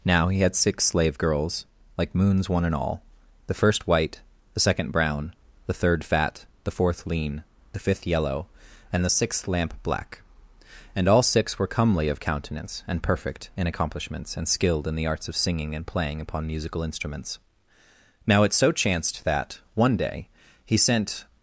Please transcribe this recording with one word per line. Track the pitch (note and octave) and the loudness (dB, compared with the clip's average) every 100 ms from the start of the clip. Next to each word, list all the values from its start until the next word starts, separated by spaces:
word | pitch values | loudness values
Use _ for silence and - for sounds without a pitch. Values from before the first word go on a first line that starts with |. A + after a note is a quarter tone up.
Now | F#2+ F2 E2+ | 4 4 4
he | F#2+ | 4
had | F#2 | 2
six | - G#2 - | 4 0 2
slave | - F2+ D#2+ D2 | 0 2 2 2
girls, | E2 D2 D#2 - - _ - - | 0 0 -2 -6 -12 _ -12 -4
like | F2 | -2
moons | F2+ G2 F#2+ F#2 | 2 2 2 2
one | F2 | 0
and | E2+ | 0
all; | D2 B1+ - - - _ _ - | 0 -2 -6 -12 -20 _ _ -8
the | |
first | - G#2+ G#2 - | 2 2 2 2
white, | E2 D#2+ - - _ _ | 2 2 -4 -20 _ _
the | - | 0
second | G#2 F2+ E2+ | 2 2 0
brown, | E2+ D#2 D2 D2+ - - _ - | 2 2 0 -6 -12 -20 _ -8
the | |
third | - F2+ E2+ | 0 2 2
fat, | - D#2 D#2 - - _ | 2 0 0 -4 -20 _
the | - | -8
fourth | - F2+ E2+ | 0 0 0
lean, | - E2 D2+ D2 - _ - | -4 -4 -4 -6 -12 _ -12
the | G2+ | -6
fifth | - G2 | -2 -2
yellow | F2 D#2+ D2 C#2 E2+ - - - - | 0 0 0 -4 -8 -18 -20 -20 -4
and | F2+ | 0
the | F2+ | 0
sixth | - A#2 - - | 0 -2 -4 -2
lamp | F2 E2+ - | -2 -2 -4
black; | - - - - - - - - - - - | -4 -4 -6 -18 -20 -20 -20 -20 -20 -20 -8
and | G2 F#2 | 0 6
all | A2+ | 6
six | B2 A2+ A2 - | 6 2 0 -4
were | G2 | -2
comely | - A2+ F2+ D2+ | 2 2 4 0
of | C#2+ | -2
countenance | - D2+ - D2+ E2 - - | -2 -4 -6 -10 -10 -12 -6
and | E2+ | -4
perfect | - F2+ D2+ - - | 0 -2 -2 -10 -14
in | - F2 | -4 -4
accomplishments | - D#2+ - - D#2+ F2 | -2 -4 -4 -8 -10 -8
and | - E2 | -6 -4
skilled | - F2+ D#2 D2+ | 0 2 2 -2
in | |
the | D#2 | -2
arts | D#2+ D#2 - | -2 -4 -4
of | - | -4
singing | - E2+ D2+ | -2 -2 -4
and | D2+ | -6
playing | E2 F#2+ D2+ D#2 | -6 -4 -4 -6
upon | D#2 D#2+ D#2 | -6 -6 -4
musical | D#2 D#2 E2+ | -4 -4 -4
instruments. | E2 - D#2 D2 - - _ _ _ _ _ _ _ _ | -6 -6 -8 -8 -10 -14 _ _ _ _ _ _ _ _
Now | - G2+ | 2 4
it | C#3+ | 6
so | - - | 4 2
chanced | D#3+ G#2 F2 - - | 2 0 0 -2 -4
that, | - C#2+ - - _ | -2 -2 -4 -12 _
one | A2 B2 | 2 2
day, | G#2 D#2 - - _ - _ | 4 -2 -4 -14 _ -20 _
he | - A2 | 0 2
sent | - A#2 G2+ - - _ | 4 2 -2 -8 -16 _